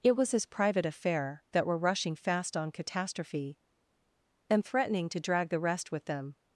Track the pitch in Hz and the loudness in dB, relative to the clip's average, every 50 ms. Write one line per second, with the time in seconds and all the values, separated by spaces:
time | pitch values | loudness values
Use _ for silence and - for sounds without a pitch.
0 | - 247 247 247 262 - - 220 - _ - - 202 208 202 190 170 160 151 - | 6 6 6 6 2 2 2 0 -2 _ -2 0 0 2 2 2 0 -2 -6 -2
1 | - 180 170 151 139 135 143 147 _ _ - 175 147 170 170 165 170 180 190 - | -2 0 0 0 -2 -4 -6 -10 _ _ 0 0 2 2 0 2 2 2 2 2
2 | - 175 156 - - 190 175 180 180 - - 170 156 156 - - 160 - - 190 | -2 -4 -4 -2 -2 -2 -2 0 -2 -2 -4 -4 -4 -4 -6 -8 -10 -4 -4 -4
3 | 185 190 - - 160 - - 147 139 139 147 _ _ _ _ _ _ _ _ _ | -4 -4 -6 -8 -8 -4 -4 -4 -4 -6 -10 _ _ _ _ _ _ _ _ _
4 | _ _ _ _ _ _ _ _ _ _ 214 214 202 - - 254 269 - 214 185 | _ _ _ _ _ _ _ _ _ _ 2 2 2 2 0 0 2 2 0 -2
5 | 170 165 - 175 160 - 180 175 180 165 180 160 165 170 175 170 - - 165 151 | -2 -2 -4 -6 -2 0 0 0 0 0 -2 0 0 0 -2 -2 -4 -6 -8 -6
6 | _ - 151 143 135 139 139 _ _ _ _ | _ -4 -6 -6 -6 -10 -12 _ _ _ _